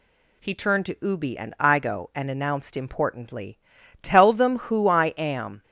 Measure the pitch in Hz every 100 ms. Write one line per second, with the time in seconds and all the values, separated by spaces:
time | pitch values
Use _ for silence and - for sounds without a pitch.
0 | _ _ _ _ - 190 208 196 190 -
1 | 202 190 147 92 113 - 147 147 123 101
2 | 87 143 139 135 143 143 - 135 131 -
3 | 147 120 117 123 98 - _ _ - _
4 | - 190 202 220 254 247 - 220 202 170
5 | 160 - 156 135 107 101 _